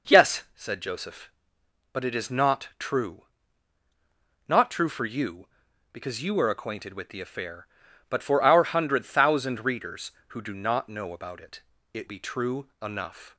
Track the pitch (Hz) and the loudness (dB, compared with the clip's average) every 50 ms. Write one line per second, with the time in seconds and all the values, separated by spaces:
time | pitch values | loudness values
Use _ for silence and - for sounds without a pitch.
0 | _ - 190 190 139 - - - - _ _ _ - - 101 95 - 98 90 87 | _ 10 10 10 10 8 2 -6 -8 _ _ _ -8 -8 -6 -6 -6 -8 -6 -6
1 | - 87 - - - - _ _ _ _ _ _ _ _ _ _ _ _ _ 131 | -8 -14 -14 -16 -20 -20 _ _ _ _ _ _ _ _ _ _ _ _ _ -4
2 | 123 127 117 120 107 - 123 131 139 139 135 - - - _ _ - - 143 131 | -4 -2 -2 -4 -6 -2 0 2 4 4 4 0 -4 -18 _ _ -6 -2 0 0
3 | 117 90 82 101 _ _ _ _ _ _ _ _ _ _ _ _ _ _ _ _ | 0 -2 -8 -14 _ _ _ _ _ _ _ _ _ _ _ _ _ _ _ _
4 | _ _ _ _ _ _ _ _ _ - 156 202 - - - - 170 151 - - | _ _ _ _ _ _ _ _ _ 4 4 4 4 4 0 -2 -2 -2 0 -4
5 | 123 107 113 139 139 95 82 87 95 _ _ _ _ _ _ _ _ _ - 117 | -6 -4 -2 -4 -4 -4 -6 -10 -20 _ _ _ _ _ _ _ _ _ -18 -10
6 | - 135 117 110 143 190 208 190 131 110 101 - - 113 107 104 - 101 95 98 | -8 -8 -8 -6 -4 -2 0 0 0 0 0 -4 -6 -8 -10 -8 -10 -12 -10 -10
7 | 90 - - 95 90 - - - 92 87 85 87 - _ _ _ _ - - _ | -12 -10 -10 -12 -12 -10 -10 -10 -10 -10 -12 -16 -20 _ _ _ _ -20 -20 _
8 | _ _ 127 120 - - 143 139 - 135 160 175 156 - - 165 160 143 139 123 | _ _ -6 -6 0 0 2 4 6 8 8 8 6 4 0 -2 0 0 -2 -2
9 | - - - 147 139 151 156 143 123 135 123 110 110 127 123 117 - 85 87 - | -2 0 2 4 4 6 4 2 0 -2 -6 -2 -2 -2 -4 -2 -8 -12 -12 -12
10 | - - _ _ _ _ - 117 104 104 98 98 98 110 120 123 - - 107 110 | -14 -16 _ _ _ _ -12 -10 -8 -8 -8 -4 -2 -2 -2 -2 -2 -6 -10 -8
11 | 101 87 87 82 90 90 90 87 82 - - - _ _ _ _ _ _ - 110 | -8 -8 -8 -10 -10 -12 -12 -14 -16 -20 -20 -20 _ _ _ _ _ _ -10 -10
12 | 104 - 107 92 - - - 135 127 123 127 139 139 _ _ _ 110 104 104 101 | -10 -10 -12 -12 -10 -8 -4 -2 -2 -2 -2 -6 -8 _ _ _ -10 -8 -6 -6
13 | 90 82 - - - - - | -8 -8 -12 -18 -20 -20 -20